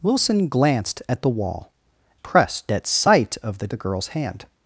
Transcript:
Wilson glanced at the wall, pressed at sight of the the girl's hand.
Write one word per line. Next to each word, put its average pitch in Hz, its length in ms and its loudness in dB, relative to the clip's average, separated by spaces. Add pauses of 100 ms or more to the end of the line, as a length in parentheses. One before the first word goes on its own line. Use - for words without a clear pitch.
Wilson 208 440 2
glanced 131 640 2
at 127 120 -2
the 135 80 2
wall, 95 420 -4 (440)
pressed - 560 0
at 101 140 0
sight 180 580 2
of 101 160 -6
the 107 100 -6
the 113 80 -6
girl's 95 300 -4
hand. 139 380 -6 (200)